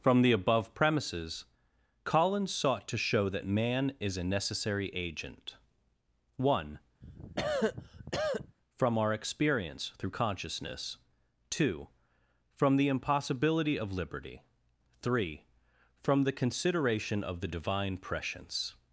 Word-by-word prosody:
From 125 -1 +7
the 125 - +8
above 115 +1 +3
premises, 90 - +1 0.6
Collins 190 +4 +3
sought 130 - +1
to 115 - -3
show 100 -2 +3
that 100 0 -5
man 120 +7 +1
is 100 -2 -2
a 90 - -3
necessary 100 +1 0
agent. 85 -4 -6 0.8
(One) 100 - +1 2.0
From 120 -3 +3
our 110 0 +3
experience 110 - -1
(through - - -5
consciousness.) - - -4 0.5
(Two) - - 0 0.7
From 135 - +5
the 140 +1 +5
impossibility 145 +3 +2
of 100 -3 -5
liberty. 85 -5 -7 0.6
(Three) 110 -12 -1 0.6
From 140 0 +4
the 135 0 0
consideration 120 - +1
of 90 -1 -6
the - - -4
divine 95 +4 -2
prescience. 90 - -4
115 Hz, 110 wpm, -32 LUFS, 95-140 Hz, 2.0 s, the